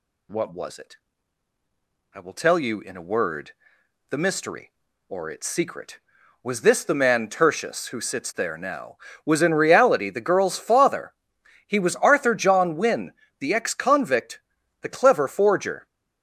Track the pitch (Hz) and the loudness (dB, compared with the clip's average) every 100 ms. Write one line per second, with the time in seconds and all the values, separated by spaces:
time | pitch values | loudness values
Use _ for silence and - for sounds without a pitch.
0 | _ _ _ 107 104 87 71 69 67 - | _ _ _ -6 -6 -8 -12 -12 -20 -20
1 | _ _ _ _ _ _ _ _ _ _ | _ _ _ _ _ _ _ _ _ _
2 | _ 98 90 - 165 180 123 104 95 90 | _ -18 -16 -4 0 0 -2 -6 -10 -16
3 | 85 113 95 76 69 _ _ _ _ _ | -6 -2 -2 -6 -14 _ _ _ _ _
4 | _ 135 185 180 110 85 - _ _ _ | _ -4 -4 -4 -10 -14 -18 _ _ _
5 | _ 92 80 - - - 170 - - - | _ -12 -12 -10 -8 -6 -6 -8 -18 -20
6 | _ _ _ _ 120 120 160 247 - 147 | _ _ _ _ -10 0 2 2 -2 0
7 | 131 120 107 - 165 - - - - 123 | 2 2 -2 2 0 2 -10 -12 -12 -10
8 | - 123 - - 90 80 92 76 58 - | -8 -8 -8 -6 -6 -6 -10 -12 -14 -20
9 | - - - 156 165 156 156 180 247 120 | -20 -10 -2 2 4 4 6 6 6 2
10 | 101 95 113 180 190 - - 247 269 - | -2 -4 0 2 2 -4 2 4 4 2
11 | - _ _ _ _ _ _ 202 175 - | -10 _ _ _ _ _ _ 0 0 2
12 | 226 277 240 190 190 185 180 151 233 175 | 4 4 2 2 2 4 2 -2 -2 -2
13 | 82 _ _ _ 135 214 - - - 285 | -6 _ _ _ -4 -4 -4 -4 2 2
14 | 180 123 - - _ _ _ _ - - | 2 -2 -2 -20 _ _ _ _ -14 4
15 | 262 147 135 - 202 175 101 73 _ _ | 4 4 0 2 2 2 -2 -10 _ _
16 | _ _ | _ _